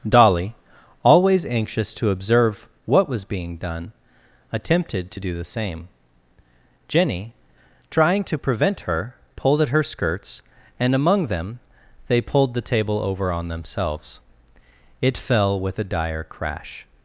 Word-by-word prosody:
Dolly, 105 -3 +6 0.5
always 190 0 +7
anxious 110 -2 -2
to 110 0 0
observe 110 +3 +2 0.2
what 195 -2 +5
was 120 -8 -4
being 90 -4 -7
done, 85 0 -7 0.6
attempted 115 - -1
to 100 - -8
do 95 -3 -5
the 85 0 -7
same. 90 -7 -5 1.0
Jenny, 100 +6 +1 0.6
trying 175 +6 +3
to 155 - -2
prevent 140 - 0
her, 90 +9 -3 0.2
pulled 145 +3 +3
at 150 - +1
her 155 +3 +3
skirts, - - -4 0.4
and 125 +1 +2
among 170 +5 +3
them 100 +5 -5 0.5
they 120 -2 +4
pulled 135 0 +2
the 120 0 -3
table 105 -3 0
over 95 -2 -2
on 85 0 -4
themselves. 80 -1 -5 0.8
It 130 0 +2
fell 100 -5 +2
with 95 +1 -5
a 110 - -1
dire 80 -4 -3
crash. - - -9
110 Hz, 135 wpm, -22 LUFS, 90-130 Hz, 1.0 s, always